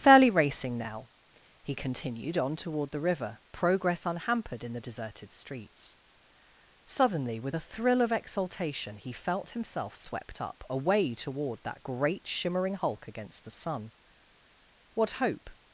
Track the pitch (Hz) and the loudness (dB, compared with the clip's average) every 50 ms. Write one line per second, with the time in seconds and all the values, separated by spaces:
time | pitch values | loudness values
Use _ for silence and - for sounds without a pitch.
0 | - 277 269 269 262 247 196 175 147 143 139 - - 127 120 117 - 113 110 110 | 12 12 12 12 10 8 6 4 4 4 2 0 0 0 -2 -4 -4 -6 -8 -10
1 | 113 - - - - - - - - - - - - - 139 - - 135 123 - | -12 -14 -20 -20 -20 -20 -20 -20 -20 -20 -20 -12 -8 -6 -6 -4 -2 -4 -4 -2
2 | - 135 117 113 - 151 170 175 127 135 156 - - 170 156 151 147 139 - 147 | -4 -6 -6 -6 -6 -2 0 0 0 0 -2 -4 -4 -4 -2 -2 -2 -2 -4 -2
3 | 151 175 175 147 131 104 110 - - - - - - 175 185 190 190 180 175 170 | 0 0 0 0 -4 -8 -8 -12 -18 -18 -4 0 2 2 2 4 2 0 0 0
4 | - 175 170 175 - - 240 240 214 - 240 220 120 117 117 120 - 123 110 - | -2 -2 -4 -4 -2 -2 -2 -2 -2 -6 -8 -8 -8 -8 -8 -8 -6 -6 -6 -6
5 | 113 107 - - - 101 - - - - 139 123 104 - - - - - - - | -6 -8 -10 -14 -8 -4 -4 -4 -4 -4 -8 -10 -12 -8 -4 0 0 0 -2 -4
6 | - - - - - - - - - - - - - - - - - - - - | -18 -20 -20 -20 -20 -20 -20 -20 -20 -20 -20 -20 -20 -20 -20 -20 -4 -2 4 4
7 | 262 240 196 151 131 120 113 113 117 139 143 160 - - - - 226 254 254 254 | 4 4 4 0 -2 -2 -4 -4 -4 -4 -4 -4 -6 -8 -8 0 2 4 4 4
8 | 240 220 233 - - - - 202 185 180 - - 185 151 139 - - 107 107 101 | 4 2 0 -4 -2 -2 -2 -2 -2 -4 -4 -4 -4 -4 -4 -6 -8 -8 -10 -10
9 | - 123 120 - - - 175 202 - - - 233 220 - - 165 107 - - - | -10 -10 -10 -6 -4 -4 -4 -2 -4 -6 -6 -4 -4 -2 -2 -2 -4 -4 -2 -2
10 | - - - - - - - - 113 - - - - - 127 135 135 170 202 214 | -2 -2 -2 -6 -8 -10 -8 -8 -8 -8 -8 -12 -8 -4 -4 0 2 4 4 4
11 | 190 131 117 - - 147 131 139 147 135 113 - - 120 120 - - - 127 123 | 4 2 -2 -4 -6 -6 -4 -4 -4 -4 -4 -6 -8 -10 -10 -8 -8 -8 -2 0
12 | 143 147 185 - - - - - - 175 175 180 185 190 196 185 - 147 107 - | 2 0 0 -2 -6 -6 -4 -2 -2 -2 0 0 -2 -2 -2 -2 -2 -2 -2 -4
13 | - - - 110 107 117 - - - - - - - 165 151 120 107 113 - - | -10 -14 -12 -12 -10 -8 -8 -8 -2 0 0 0 0 -2 -2 -6 -8 -10 -14 -20
14 | - - - - - - - - - - - - - - - - - - - 220 | -20 -20 -20 -20 -20 -20 -20 -20 -20 -20 -20 -20 -20 -20 -20 -20 -20 -8 0 0
15 | 220 214 - - 254 214 113 98 - - - - - - | 0 0 2 0 0 0 0 -2 -10 -18 -18 -18 -20 -20